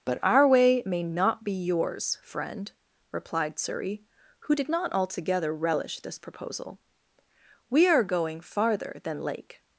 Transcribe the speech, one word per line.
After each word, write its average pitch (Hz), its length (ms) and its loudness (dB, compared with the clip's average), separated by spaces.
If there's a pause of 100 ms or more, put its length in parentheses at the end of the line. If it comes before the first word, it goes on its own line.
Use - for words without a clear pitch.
"But 127 200 -2
our 247 240 6
way 254 380 6
may 175 160 -2
not 175 420 0
be 202 80 -2
yours, 180 720 -2
friend," 156 500 -8 (400)
replied 160 460 -4
Surrey, - 460 -6 (360)
who 294 160 0
did 269 120 -2
not 339 240 -2
altogether 180 640 -2
relish 156 460 0
this - 180 -12
proposal. - 640 -12 (920)
"We 320 180 6
are 294 160 4
going 165 360 -2
farther 208 640 -2
than 151 180 -4
lake." - 400 -8 (160)